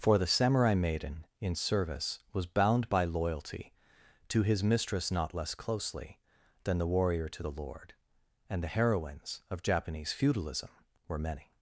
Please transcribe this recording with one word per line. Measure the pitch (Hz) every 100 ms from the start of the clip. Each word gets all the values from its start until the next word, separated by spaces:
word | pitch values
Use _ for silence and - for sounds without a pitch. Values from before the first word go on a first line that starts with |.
For | - 104
the |
samurai | 90 - 127 135 120
maiden | 95 87 78 71 78 - _
in | 98
service | 85 - 104 85 67 - - _
was | 98 87
bound | - 101 120 117
by | 95
loyalty | 87 82 85 78 - - - _ _ _ - _ _
to | 113
his | 104 104
mistress | 104 113 - 95 -
not | 90 80
less | 87 78
closely | - - 110 - - - - _ _ _ _
than | 101 90
the | 85
warrior | 90 92 85 80
to | -
the | 78
lord; | 71 71 - - - _ _ _ _ _
and | 92
the | 82
heroines | 110 117 98 76 73 - - _
of | 87
Japanese | - 85 - 80 76
feudalism | - 139 117 76 - - _ _ _ -
were | 80
many. | 78 76 - _